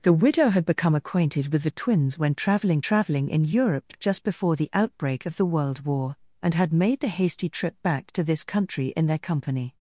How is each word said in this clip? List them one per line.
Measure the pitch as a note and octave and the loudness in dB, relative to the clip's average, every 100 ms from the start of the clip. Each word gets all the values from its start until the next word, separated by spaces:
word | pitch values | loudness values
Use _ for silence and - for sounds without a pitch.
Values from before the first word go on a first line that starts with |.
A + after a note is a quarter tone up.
The | F3+ | 4
widow | E3 B3+ D#4+ C#4 | 4 4 4 4
had | F#3+ | 4
become | E3+ E3 E3+ | 2 0 2
acquainted | D3+ - F3+ D#3 C#3+ C#3+ | 0 0 0 0 0 0
with | D3+ | -2
the | D3+ | -2
twins | - - G3 C3+ D3 | -4 0 2 0 0
when, | D3 | -2
traveling | C#3+ - G3+ G3 D3+ | 0 0 0 2 0
traveling | - G#3+ G#3 C#3+ C#3 | 2 0 2 -2 0
in | D#3 | 0
Europe | D#3 A3 B3+ C#3 _ - | 0 2 0 -2 _ -6
just | G3+ F#3+ | -4 -2
before | G#3+ - F3+ D3+ | -4 -2 -2 0
the | D3+ | -2
outbreak | F#3+ G#3+ _ C#3 C3 F3 | 0 -2 _ -4 -4 -6
of | D#3+ | -2
the | F#3 | 0
World | E3 C#3 C3+ | 0 -2 -4
War, | C#3+ C#3 C3 C#3+ - _ | -2 -2 -4 -8 -20 _
and | F3+ | -2
had | E3 F3+ | 0 2
made | D#3+ F#3+ C4+ | 2 2 0
the | B3+ | -4
hasty | E3+ F#3 - F3+ | 0 -2 -2 -6
trip | - E3+ - | -4 -6 -4
back | F3+ C#3 - | -4 -4 -4
to | - | -4
this | D#3+ D#3 - | -2 -2 -2
country | G#3 F#3+ - C3 - | -4 -2 -4 -4 0
in | D#3+ | 0
their | D#3 | -2
company. | - D#3 C#3 C3 B2 _ _ | -2 -4 -2 -4 -6 _ _